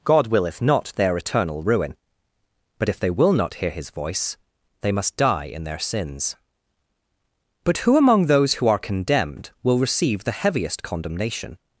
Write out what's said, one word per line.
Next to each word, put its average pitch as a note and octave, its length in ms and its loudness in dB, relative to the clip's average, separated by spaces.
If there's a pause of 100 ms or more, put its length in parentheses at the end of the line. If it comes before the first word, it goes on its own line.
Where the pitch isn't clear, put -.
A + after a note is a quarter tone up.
God D3+ 240 4
willeth F#2+ 340 0
not C3 340 2
their F#2 220 2
eternal E2 460 -2
ruin. F2+ 320 0 (840)
But - 100 0
if - 100 -4
they F#2+ 100 0
will C3 240 2
not G2+ 220 0
hear F2+ 140 -4
His D#2 200 -8
voice, - 480 -6 (440)
they G#2 100 0
must G2+ 240 -2
die G2+ 300 0
in D2+ 180 -10
their D#2 160 -6
sins. D2 560 -6 (1300)
But F3 160 0
who B3+ 180 4
among A#3+ 280 6
those C#3+ 300 4
who A#2+ 120 0
are G#2 120 4
condemned F#2+ 720 -2 (100)
will B2 160 2
receive B2 460 0
the A#2+ 80 -2
heaviest B2 500 -2
condemnation E2+ 760 -6 (240)